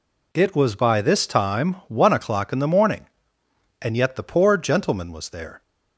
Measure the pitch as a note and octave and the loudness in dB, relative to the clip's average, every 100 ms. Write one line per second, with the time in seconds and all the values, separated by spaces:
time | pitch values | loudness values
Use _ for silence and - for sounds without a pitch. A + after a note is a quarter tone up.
0 | _ _ _ - G3 D3 C3+ G2+ A#2+ A2 | _ _ _ -2 0 2 0 2 2 2
1 | G#2 G#3 - A#2 G2 G#2 E3+ F3+ _ A2+ | 2 0 0 0 0 0 -2 -6 _ 2
2 | G3 C#3 - G#2 G2+ C3 D3 F3+ G#3+ - | 2 2 -2 -4 -2 -4 0 2 2 -2
3 | - _ _ _ _ _ _ _ A#2+ A2+ | -10 _ _ _ _ _ _ _ -4 0
4 | B2+ - - E3+ G3+ G3+ C#3 C3+ - G#2 | -2 -2 -4 2 2 2 0 -2 -2 -6
5 | E2+ D#2+ - E2+ D#2+ - _ _ _ | -6 -12 -14 -12 -14 -16 _ _ _